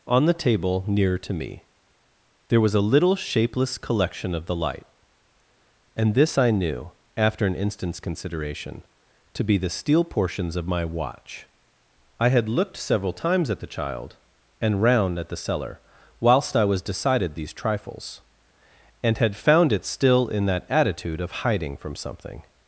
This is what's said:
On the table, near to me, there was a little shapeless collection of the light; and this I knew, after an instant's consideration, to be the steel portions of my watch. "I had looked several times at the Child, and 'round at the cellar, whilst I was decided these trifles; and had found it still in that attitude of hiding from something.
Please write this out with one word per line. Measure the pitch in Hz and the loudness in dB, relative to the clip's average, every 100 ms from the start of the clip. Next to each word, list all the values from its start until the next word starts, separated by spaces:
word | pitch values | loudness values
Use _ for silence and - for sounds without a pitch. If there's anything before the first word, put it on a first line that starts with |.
| - | 2
On | 123 | 2
the | 156 | 2
table, | 170 131 107 92 92 95 | 2 0 2 0 -2 0
near | 101 95 92 | 2 2 0
to | - | -4
me, | 90 60 50 _ _ _ _ _ _ _ _ _ | -6 -6 -10 _ _ _ _ _ _ _ _ _
there | 117 | 4
was | 110 | 4
a | 104 104 | 4 4
little | 135 180 | 4 4
shapeless | 196 - 123 117 127 131 - | 0 -2 0 0 0 -4 -4
collection | - 113 90 - 95 | -2 0 0 -2 -4
of | 85 82 | -4 -4
the | |
light; | 87 78 - - _ _ _ _ _ _ _ _ _ _ | -2 -2 -6 -16 _ _ _ _ _ _ _ _ _ _
and | - 110 | 0 2
this | 107 156 - | 4 2 4
I | 120 | 2
knew, | 104 85 64 82 _ _ - | 2 0 -4 -10 _ _ 0
after | 107 - | 0 2
an | 98 76 | -2 0
instant's | 104 - 90 - | -4 -4 -6 -6
consideration, | - 82 85 80 76 76 73 - - _ _ _ _ | -8 -8 -8 -6 -6 -8 -10 -14 -18 _ _ _ _
to | - | -4
be | 104 98 | 0 2
the | 87 | 0
steel | - - 156 | -4 2 2
portions | 170 - 92 - 87 | 2 -2 -2 -2 -4
of | 85 85 | -4 -2
my | 87 | -2
watch. | 82 82 69 - - - - _ _ _ _ _ _ _ | -2 -4 -6 -8 -18 -20 -20 _ _ _ _ _ _ _
"I | 120 | 2
had | 127 110 | 4 2
looked | 123 202 - | -2 -2 -6
several | - 110 95 | 0 0 0
times | - 170 185 139 | -2 0 0 0
at | 101 | -4
the | 90 | -6
Child, | - 71 60 60 - _ _ _ _ | -8 -6 -6 -10 -16 _ _ _ _
and | 110 98 | 0 2
'round | 113 123 95 87 | 4 4 2 -2
at | 82 | -6
the | 85 | -8
cellar, | - 82 62 - _ _ _ _ | -4 -4 -4 -10 _ _ _ _
whilst | 117 131 - | 4 4 2
I | 123 | 2
was | 101 95 | 2 2
decided | - 92 135 131 90 | -2 -4 0 0 -2
these | 76 76 | -4 -10
trifles; | - 113 104 - - - - _ _ _ _ _ _ _ _ | -6 -4 -4 -6 -14 -16 -18 _ _ _ _ _ _ _ _
and | 117 113 | -2 2
had | 113 98 | 0 0
found | - 160 160 | 4 6 4
it | 101 | 2
still | - - 135 127 127 | -2 0 4 4 2
in | 104 | 0
that | 98 90 - | 0 0 0
attitude | 139 123 85 85 80 | 0 0 -2 -6 -4
of | 87 - | -6 -4
hiding | 127 101 76 69 | -2 -2 -4 -8
from | 78 71 | -10 -10
something. | - - - 50 - _ | -10 -10 -14 -14 -18 _